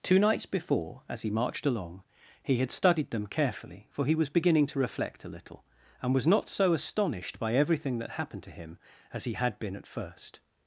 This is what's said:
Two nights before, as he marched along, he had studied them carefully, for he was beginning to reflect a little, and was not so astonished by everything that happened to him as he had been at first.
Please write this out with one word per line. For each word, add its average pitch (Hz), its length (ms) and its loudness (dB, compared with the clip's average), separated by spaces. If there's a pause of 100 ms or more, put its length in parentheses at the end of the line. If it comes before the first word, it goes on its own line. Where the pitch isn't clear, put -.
Two 190 140 6
nights 214 280 4
before, 101 640 -2
as 123 140 -6
he 110 80 -2
marched 110 360 -2
along, 95 380 -2 (380)
he 131 160 2
had 123 140 0
studied 170 400 2
them 107 160 -2
carefully, 104 640 -4
for 143 140 -2
he 151 100 2
was 156 140 0
beginning 165 380 4
to 139 140 -4
reflect 113 440 -2
a - 40 -10
little, - 360 -14 (380)
and 127 120 0
was 127 120 2
not 190 220 4
so 190 240 2
astonished 143 640 -2
by 113 160 0
everything 143 440 2
that 117 140 -6
happened 131 320 -6
to - 60 -14
him 82 280 -12 (340)
as 113 140 -6
he 117 80 -4
had 123 260 -2
been 98 180 -4
at - 100 -12
first. - 540 -10 (260)